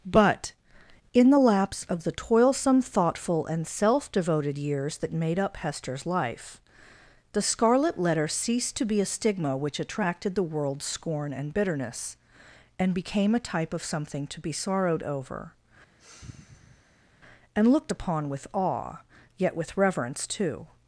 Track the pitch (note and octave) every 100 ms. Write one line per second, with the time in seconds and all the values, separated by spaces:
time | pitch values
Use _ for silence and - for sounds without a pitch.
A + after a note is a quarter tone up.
0 | F#3+ A3 G3 - - _ _ - - -
1 | _ A#3+ B3+ C#4+ B3 G3 G3 - - F3
2 | E3 - - A3+ B3 C4 C4+ C4 B3 G#3+
3 | E3+ - - E3 - D#3+ D#3+ - G#3 C#4
4 | - G3+ E3+ D#3 D3 C#3+ D3 C#3+ C#3+ -
5 | D#3+ D#3+ E3 E3+ G3 - D#3+ - - C3
6 | E3 F3+ B2+ - - - _ _ - -
7 | - _ _ G#3 - - A3+ B3+ D#4+ -
8 | F3 D#3+ D#3 - - A#3+ - - A3+ G#3+
9 | F#3 - A3 F#3+ D3+ C3+ D3 - D#3 -
10 | G#3+ F3 G#3 F#3+ E3+ D#3 C#3+ C#3+ - -
11 | - D3+ D3 B2+ D3 G3+ G3 D3 A#2 -
12 | - - _ - - - _ - F#3 F#3
13 | - G#3 G3+ A#3+ - E3+ D#3+ D#3+ - D#3+
14 | D3+ D3 C#3+ - D#3+ C#3+ - F#3+ F#3 D#3+
15 | - C#3 C3 - E3 _ _ _ _ _
16 | - - - - - - - - _ _
17 | _ _ - - _ - A3 D4+ - F3+
18 | - D#3 D3 C#3 - F#3+ F#3 A#2+ B1 -
19 | _ - _ - F3+ D#3+ D#3+ - G3 D#3+
20 | B2 C#3+ - - F3+ G2 - _